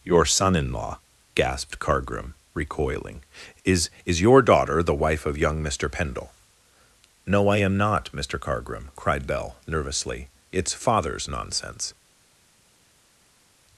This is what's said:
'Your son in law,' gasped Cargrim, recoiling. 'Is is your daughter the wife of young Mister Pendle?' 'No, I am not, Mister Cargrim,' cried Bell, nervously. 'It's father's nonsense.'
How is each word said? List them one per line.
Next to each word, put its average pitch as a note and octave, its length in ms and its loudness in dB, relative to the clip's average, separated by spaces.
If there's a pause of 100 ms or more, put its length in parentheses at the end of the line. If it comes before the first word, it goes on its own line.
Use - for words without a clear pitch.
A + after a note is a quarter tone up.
'Your E2+ 220 6
son F#2+ 300 4
in C#2 160 0
law,' A1 280 -8 (360)
gasped C2 420 -2
Cargrim, B1+ 560 -4 (220)
recoiling. A#1+ 680 -6 (400)
'Is F2+ 280 2 (120)
is E2+ 180 0
your B2 200 10
daughter D2+ 400 4
the E2 140 2
wife D#2 320 0
of D2 100 -4
young D#2 240 0
Mister D2+ 280 -4
Pendle?' C#2+ 440 -8 (920)
'No, G2+ 220 2
I G2+ 80 2
am G2 200 2
not, G2+ 340 0
Mister - 280 -8
Cargrim,' B1 560 -8
cried C#2 320 -4
Bell, C2 300 -6 (100)
nervously. C2+ 600 -6 (220)
'It's F2+ 220 -4
father's E2+ 560 -2
nonsense.' - 680 -8 (1800)